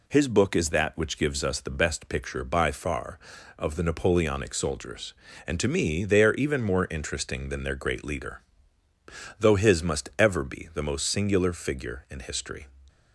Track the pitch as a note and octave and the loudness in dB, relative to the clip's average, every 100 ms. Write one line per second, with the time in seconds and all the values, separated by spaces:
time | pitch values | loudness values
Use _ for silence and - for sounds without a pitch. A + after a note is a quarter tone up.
0 | _ C#3+ C#3 G#2 G2 F#2 D#2+ D#2+ D#2 - | _ 2 4 4 4 2 2 0 0 -4
1 | - - D2+ C#2 C#2+ B1+ - C2+ E2 D#2+ | -6 -2 -2 -2 -4 -4 -8 0 0 0
2 | - D2+ - B1+ B1+ E2+ D#2 D2 F2+ C#2 | -6 -6 -6 -8 -2 0 0 0 -4 -4
3 | - - - - - - E2 D#2+ E2 D#2+ | -6 -16 -20 -20 -20 -6 -4 0 -2 2
4 | F#2+ F2 D#2 C#2 B1 - D2+ B1+ A#1+ A1+ | 4 4 2 -2 -6 -4 -4 -4 -10 -12
5 | - _ - - - D2+ A2+ F3+ G#2+ D#2 | -14 _ -20 -14 -6 -2 0 0 0 0
6 | G2+ G2+ A2 - C#3+ C#3+ A2 F#2 F#2 D#2+ | 4 6 6 4 0 0 2 2 0 -4
7 | C#2+ C#2 - C2 C2+ C#2 C2+ C2+ C2 B1 | -6 -6 -6 -6 -6 -4 -4 -4 -4 -4
8 | - C#2 B1 - _ _ _ _ _ _ | -6 -8 -8 -14 _ _ _ _ _ _
9 | - - - - G#2+ G2+ A2 E2+ E2+ D2+ | -20 -18 -18 2 4 6 6 4 2 -4
10 | - - G#2+ E2+ C2 - - D#2 D2 D2 | -6 2 2 2 -4 -8 -8 -6 -4 -4
11 | - G2+ G2+ G2 F2+ F2 - C2+ B1 A#1+ | -2 -2 2 2 2 -2 -6 -6 -8 -12
12 | _ C#2 - - - - - - - _ | _ -14 -10 -10 -10 -14 -16 -20 -20 _
13 | _ | _